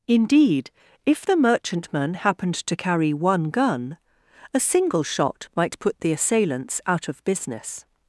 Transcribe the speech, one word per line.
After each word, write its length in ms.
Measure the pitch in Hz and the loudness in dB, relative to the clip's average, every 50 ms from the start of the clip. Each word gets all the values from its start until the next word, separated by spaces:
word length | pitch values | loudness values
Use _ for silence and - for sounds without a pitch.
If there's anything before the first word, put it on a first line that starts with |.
| _ | _
Indeed 640 | - 233 226 226 214 277 302 302 233 156 135 - - _ _ _ _ _ _ _ | 2 4 4 4 6 6 6 6 6 4 0 -2 -6 _ _ _ _ _ _ _
if 200 | 269 302 - - | 0 0 2 2
the 120 | - 381 | 0 2
merchantman 800 | 339 262 233 240 - - - 190 170 170 - - 147 139 151 185 | 4 4 4 4 2 0 -4 -6 -6 -6 -4 -4 -2 -2 -2 -4
happened 400 | 180 - 208 185 - - 180 170 | -2 -2 -2 -2 0 -4 -4 -4
to 200 | - - - 175 | -4 -4 -6 -6
carry 380 | - - 185 175 165 160 151 147 | -4 -2 -2 0 0 0 0 0
one 360 | 147 165 185 190 175 156 156 | 0 0 0 2 2 0 -2
gun 480 | 156 233 269 254 160 123 123 131 165 _ _ _ _ _ _ _ _ - - - - | 0 0 0 0 0 -2 -6 -8 -10 _ _ _ _ _ _ _ _ -20 -18 -4 -4
a 60 | 262 | -2
single 440 | - - - 370 370 339 254 165 143 | -2 2 0 0 0 2 0 -2 -2
shot 440 | - - - 151 139 - _ - - _ | -2 -2 -2 -2 -2 -2 _ -18 -8 _
might 220 | 170 170 - - _ | -2 -2 -2 -4 _
put 200 | - 208 - _ | -4 -4 -4 _
the 120 | - 165 | -2 -2
assailants 720 | 156 151 - - 226 226 208 165 131 127 135 - - - _ | -2 -2 -2 0 2 0 0 0 -2 -6 -6 -8 -10 -6 _
out 220 | - 180 165 - | -2 -2 -2 -2
of 160 | - 139 _ _ | -8 -10 _ _
business. 640 | 190 190 - - 139 117 110 - - - - - _ _ _ _ | -4 -4 -4 -6 -8 -10 -10 -12 -14 -16 -16 -18 _ _ _ _